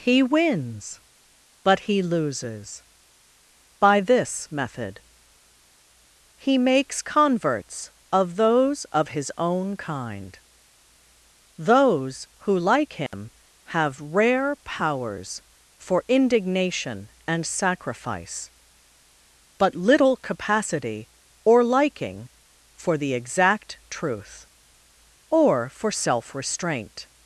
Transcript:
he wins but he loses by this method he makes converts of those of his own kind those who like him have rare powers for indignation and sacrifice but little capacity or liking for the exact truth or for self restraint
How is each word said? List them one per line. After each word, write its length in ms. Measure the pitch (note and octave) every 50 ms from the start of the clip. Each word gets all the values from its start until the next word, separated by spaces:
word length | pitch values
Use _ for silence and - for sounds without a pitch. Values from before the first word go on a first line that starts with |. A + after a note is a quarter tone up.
he 220 | - B3 B3 C4 C4+
wins 760 | A#3+ C#4+ D#4 E4+ E4 B3 E3 B2+ A#2 A2+ G#2 - - - - _ _ _ _ _ _ _ _ _ _ _ _ _
but 180 | F#3+ F#3+ F#3+
he 200 | - - G#3 G3
loses 800 | F#3 E3+ E3+ E3+ D#3 D3 C3 - - A#2 A2 G#2+ G#2 - - - _ _ _ _ _ _ _ _ _ _ _ _ _ _ _ _ _ _ _ _
by 220 | G#3 G3+ G3+ G3+
this 460 | F#3 F3+ B3+ A#3 D3+ - - - - -
method 520 | D#3 C#3+ C3 A#2 - - A#2 G2 G2 - _ _ _ _ _ _ _ _ _ _ _ _ _ _ _ _ _ _ _ _ _ _ _ _ _ _ _
he 220 | _ - C4+ C4+
makes 460 | C4 B3 B3+ B3+ C#4 C4+ - - - -
converts 880 | - - D4+ D4+ D4 B3+ G#3 - D3 A#2+ G2+ - _ - - - - _ _ _ _
of 240 | - F#3+ F#3+ F3 E3+
those 500 | F#3+ A3 A3 A#3 B3 C4 C#4 C#4+ - -
of 240 | - - D3+ D#3 -
his 220 | - D#3 C#3 - -
own 400 | - E3+ F3 F3+ F#3 F#3+ G3 G3+
kind 640 | - - - D#3 C3+ B2 A2+ G#2 G2+ G2 F#2+ - - _ _ _ _ _ _ _ _ _ _ _ _ _ _ _ _ _ _ _ _ _ _ _
those 720 | - D#3+ F3+ A#3 C4+ C#4 B3+ F#3 C#3 C3 C3 C3 - - _ _ _ -
who 100 | - G3
like 360 | F3+ F3 F#3+ A#3 C#4+ D4+ - -
him 360 | - D3 - - G2 G#2 A#2 _ _ _ _ _ _ _ - -
have 260 | E3 D#3 D3 C3 C#3+
rare 540 | D3+ D3 D#3+ G3+ G#3+ A#3+ B3+ C4 C4+ C#4+ D4 _ _
powers 800 | - - - F3+ D#3 D3 C3 B2 A2+ G2+ F#2 F#2+ - - - _ _ _ _ _ _ _
for 260 | _ - - F#3 F3 -
indignation 1000 | - B3+ C4+ C4+ B3 B3 A3+ F#3 F#3 F#3 F#3 F#3 F3+ - - - C#3 A2+ G2 G2+ - _ _ _
and 180 | - E3 E3 D#3
sacrifice 1040 | - - - G3+ F#3 F3+ - - C#3 A#2 - - B2+ G#2 F2 E2+ - - - - - _ _ _ _ _ _ _ _ _ _ _ _ _ _ _ _ _ _ _ _ _ _
but 160 | G3 F#3 -
little 400 | E3+ F3+ G#3+ C#4 - C#4 C4 B3+
capacity 960 | - - - G3+ - - - G#3 A3 G#3 - - D3 B2+ A#2 A2 G#2+ A2 _ _ _ _ _ _ _ _
or 180 | G#3+ A#3 B3 A#3+
liking 640 | A#3 B3+ C4+ D4 D4 _ - C3+ G2 F#2 G2 A#2+ - _ _ _ _ _ _ _ _ _
for 220 | - - F3+ E3
the 160 | D3 D3 C#3 C3
exact 640 | B2 A#2+ B2 - F#3 F3+ F#3 G#3 G#3+ - - - - _ _
truth 560 | - - - D3+ A#2 G2+ G2 - - - - _ _ _ _ _ _ _ _ _ _ _ _ _ _ _ _ _
or 400 | D#4 E4 D#4 A#3+ D3+ B2 A#2 C3+
for 220 | - - - G#3+
self 420 | - - - E3 C3 A#2 - - -
restraint 760 | C#3 C3 - - - F#3+ F3 D3+ A#2+ G#2 - _ - - _ _ _ _